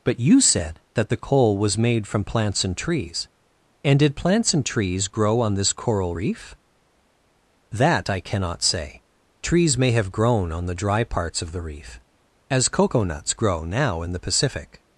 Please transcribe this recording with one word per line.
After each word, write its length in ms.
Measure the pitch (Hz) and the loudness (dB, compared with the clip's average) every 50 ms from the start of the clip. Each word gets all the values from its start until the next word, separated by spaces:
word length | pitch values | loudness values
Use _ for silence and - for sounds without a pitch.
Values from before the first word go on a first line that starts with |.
| _ | _
But 160 | 135 117 120 | -2 -2 0
you 220 | 117 151 240 277 | 4 6 6 6
said 380 | 254 - - 95 85 78 80 - _ _ _ | 6 4 2 0 -2 -6 -10 -16 _ _ _
that 140 | - 107 - | -4 0 0
the 80 | 120 | -2
coal 400 | - - - 135 135 123 110 101 | -4 0 2 4 4 6 4 4
was 200 | 98 107 107 101 | 2 0 0 0
made 300 | 113 113 120 117 113 101 | 0 0 2 0 0 -2
from 160 | - - 104 101 | -2 -4 -4 -4
plants 400 | - - 117 107 104 98 - - | -2 -2 -2 -2 0 -2 -2 -2
and 120 | 95 87 | -2 -4
trees, 520 | - - - 175 143 87 76 - - - _ _ _ _ _ _ _ _ _ _ _ - | -4 -4 -4 -4 -4 -4 -6 -10 -10 -10 _ _ _ _ _ _ _ _ _ _ _ 2
and 160 | 147 143 139 | 2 4 6
did 160 | 147 151 143 | 4 2 2
plants 380 | - - 170 196 233 226 - - | 0 0 0 0 2 2 2 0
and 120 | 156 123 | 0 -2
trees 420 | - - 120 101 92 90 95 95 | 0 -2 -2 -2 0 -2 -2 -4
grow 340 | - - 110 107 104 110 120 | -4 -2 0 2 2 2 2
on 140 | 120 104 98 | 2 0 0
this 180 | 95 98 - - | 0 0 -2 -2
coral 420 | - - 123 110 98 92 87 | -2 -2 0 0 0 0 -2
reef? 440 | 87 82 98 165 226 - - - - _ _ _ _ _ _ _ _ _ _ _ _ _ _ _ _ _ _ _ _ _ _ _ | -4 -4 -4 -4 -4 -6 -10 -20 -20 _ _ _ _ _ _ _ _ _ _ _ _ _ _ _ _ _ _ _ _ _ _ _
That 380 | 110 101 127 170 165 104 87 - | -2 2 2 2 2 2 0 -2
I 120 | 101 92 | -4 -4
cannot 420 | - - - 101 95 85 85 - | -4 -4 -4 -2 -2 -4 -4 -2
say. 400 | - - - 92 76 - - - _ _ _ _ _ _ _ _ | -2 -2 -2 -2 -8 -10 -14 -20 _ _ _ _ _ _ _ _
Trees 340 | - - 165 175 170 160 131 | -4 0 2 4 4 4 4
may 140 | 123 131 127 | 2 2 2
have 180 | 113 117 104 95 | 2 2 0 -2
grown 420 | - - 110 120 123 107 92 82 | -2 0 2 2 2 2 0 -2
on 140 | 80 85 87 | -4 -6 -4
the 80 | 90 90 | -6 -6
dry 300 | 85 104 101 101 110 120 | -4 -2 0 0 0 -2
parts 380 | - - - 85 82 - - | -2 -2 -4 -4 -4 -6 -8
of 100 | - 82 | -8 -6
the 80 | 82 90 | -8 -10
reef, 400 | 85 80 73 73 - - - - _ _ _ _ _ _ _ _ _ _ | -10 -10 -12 -14 -16 -18 -20 -20 _ _ _ _ _ _ _ _ _ _
as 200 | 139 131 123 - | 0 0 0 2
cocoa 340 | - - 196 202 - 123 | 2 2 2 4 2 0
nuts 320 | 101 87 76 71 - - - | 0 0 -4 -6 -6 -6 -4
grow 300 | - 113 101 90 80 80 | 0 0 0 0 0 -4
now 380 | 82 92 127 151 123 85 82 | -4 -2 0 0 0 -2 -4
in 100 | 85 87 | -6 -6
the 60 | 90 87 | -6 -6
Pacific. 600 | - 95 - - 151 135 - 82 - _ - _ _ _ _ | -4 -2 0 0 0 0 -2 -6 -12 _ -20 _ _ _ _